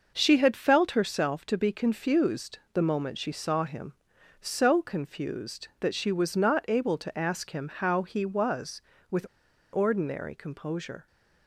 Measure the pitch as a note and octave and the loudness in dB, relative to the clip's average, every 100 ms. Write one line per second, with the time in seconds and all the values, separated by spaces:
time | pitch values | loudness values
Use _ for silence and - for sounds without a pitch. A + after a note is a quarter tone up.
0 | _ - - D4 C4+ - - C#4 F4 A3+ | _ 0 6 8 6 4 6 6 6 2
1 | G3 - D3 C#3+ - G3 G#3 - A#3 G#3+ | 0 0 -2 -2 -4 0 0 2 0 0
2 | - D#4 G#3 A2+ - - _ F#3 E3 D3 | 2 4 2 0 -8 -18 _ 0 2 0
3 | C#3 - - - - D#3 D#3+ D3 - - | -2 -6 -8 -6 -2 0 -2 -6 -12 -14
4 | _ _ - _ - - B3+ E4+ - F3 | _ _ -20 _ -10 2 4 4 0 -6
5 | C#3+ - C#3+ - A#2 - - _ F3+ - | -6 -6 -6 -6 -10 -14 -18 _ -4 -2
6 | G#3 F3+ E3+ F#3+ G3+ D#4 - A3+ B3 D#3 | -2 0 0 2 2 0 0 -2 0 -4
7 | D#3+ - E3 F3+ - D#3 D3 - F#3+ F3+ | -4 -4 -4 -4 -8 -8 -8 -4 0 0
8 | F#3 G#3 G3 G3+ A#3 C3 - - _ _ | -2 -4 -2 0 -2 -2 -8 -14 _ _
9 | _ F3+ - _ _ _ _ - G3+ G#3 | _ -4 -4 _ _ _ _ 0 0 0
10 | D3 C#3 D#2+ - D#3+ C#3 D3+ E3+ - - | -2 -4 -8 -10 -12 -8 -6 -6 -8 -14
11 | _ _ _ _ | _ _ _ _